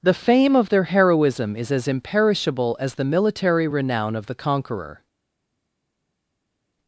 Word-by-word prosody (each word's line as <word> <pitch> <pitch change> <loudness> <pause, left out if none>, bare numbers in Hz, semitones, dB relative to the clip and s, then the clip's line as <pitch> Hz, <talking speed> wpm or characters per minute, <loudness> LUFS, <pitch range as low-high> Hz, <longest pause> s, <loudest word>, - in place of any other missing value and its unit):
The 185 0 +3
fame 265 +7 +3
of 235 -6 +2
their 195 -2 +3
heroism 155 - +2
is 120 +3 -9
as 130 -3 -2
imperishable 140 - -1
as 135 -1 -5
the 140 - -4
military 175 0 0
renown 125 -7 -3
of 110 -2 -8
the 130 - -9
conqueror. 120 - -6
145 Hz, 130 wpm, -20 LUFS, 125-185 Hz, -, The